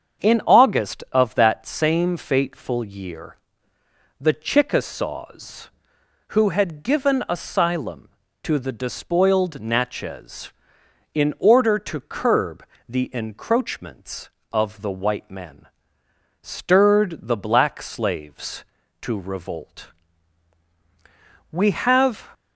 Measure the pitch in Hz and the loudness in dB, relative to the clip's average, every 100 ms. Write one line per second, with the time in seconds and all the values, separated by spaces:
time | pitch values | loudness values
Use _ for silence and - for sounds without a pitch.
0 | _ _ 214 233 - 202 254 131 101 - | _ _ 2 2 6 6 6 4 -2 -10
1 | - 131 120 - 113 - - - 156 165 | -2 0 2 4 4 4 -10 -2 0 2
2 | 175 175 - 135 139 - - 120 107 98 | 0 -4 0 0 0 -8 -6 -4 -4 -8
3 | 92 82 82 - _ _ _ _ _ _ | -10 -10 -14 -20 _ _ _ _ _ _
4 | _ _ 147 - - 285 285 147 - - | _ _ -2 -2 2 2 2 -2 -2 -6
5 | 82 69 - - - - - _ _ _ | -6 -6 -12 -18 -20 -20 -20 _ _ _
6 | _ _ _ 214 208 170 190 151 220 285 | _ _ _ 0 2 0 -2 -4 -2 0
7 | 277 269 - 175 - - 170 175 104 76 | 2 0 -2 -6 -4 0 0 0 -6 -10
8 | 62 _ _ _ - 147 127 113 127 - | -18 _ _ _ -2 -2 -2 -6 -8 -8
9 | - 175 190 190 180 139 110 117 127 - | -2 2 4 2 0 -4 -2 0 0 -6
10 | 87 67 57 - - _ _ _ _ _ | -10 -10 -16 -16 -16 _ _ _ _ _
11 | _ 151 147 - 202 247 220 208 - 147 | _ 0 0 2 6 6 4 -2 -4 -10
12 | _ - 247 170 92 80 - _ - 127 | _ -4 2 2 0 -8 -20 _ -6 -4
13 | 127 120 110 104 - - - - 85 65 | -4 -4 -6 -10 0 0 0 -10 -14 -16
14 | - - - _ _ 110 107 101 101 95 | -16 -16 -16 _ _ -2 -2 -4 -6 -2
15 | 101 104 _ 95 85 71 - _ _ _ | -2 -4 _ -14 -14 -16 -20 _ _ _
16 | _ _ _ _ - - - 185 208 208 | _ _ _ _ -16 -16 2 4 6 4
17 | 202 170 113 110 107 120 147 - - - | 0 -6 -4 -4 2 2 2 -2 -14 -2
18 | 107 85 76 - - - - _ _ _ | -2 -2 -8 -16 -14 -14 -18 _ _ _
19 | - 107 92 95 90 82 - - - _ | -6 -6 -4 -8 -6 -10 -10 -20 -20 _
20 | _ _ _ _ _ _ _ _ _ _ | _ _ _ _ _ _ _ _ _ _
21 | _ _ _ _ _ 160 208 165 240 254 | _ _ _ _ _ 0 0 2 2 2
22 | 262 214 - - _ | 2 -2 -16 -20 _